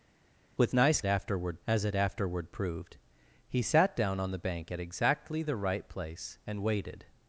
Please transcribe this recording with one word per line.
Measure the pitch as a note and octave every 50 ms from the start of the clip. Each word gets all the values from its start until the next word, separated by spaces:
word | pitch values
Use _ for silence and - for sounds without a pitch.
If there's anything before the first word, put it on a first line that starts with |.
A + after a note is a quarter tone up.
| _ _ _ _ _ _ _ _ _ _ _
With | - B2 -
nice | - B2 B2+ D3 D#3+ - -
afterward, | G2 G2+ F#2 - - G2+ F2+ F2 F2+ E2+ - _
as | - A2+ A2 G2
it | G#2+ F#2+
afterward | G2 G2+ F#2+ - - G2+ F2+ F2+ F2 E2 -
proved, | - - G2+ F2+ E2 D#2+ E2 _ - - _ _ _ _ _ _ _ _ _
he | _ - B2+ A#2
sat | - - D3+ F3+ G3+ -
down | - A2 G2 F#2+ F#2+
on | F#2+ F#2+
the | F#2
bank | F2+ - F#2+ F2 E2+ D#2+ -
at | F2+ E2+
exactly | F2 E2+ - - A2+ B2 D3 - - - D3+ D#3+
the | D#3+ D3+ C3+
right | G#2 G2 F#2+ F#2+ G2+ -
place | - - G2 E2+ D#2+ E2 - - - - _ _
and | G#2+ G#2+ G2+
waited. | G2 A2 G#2+ G#2 E2 E2+ - - - - - _ _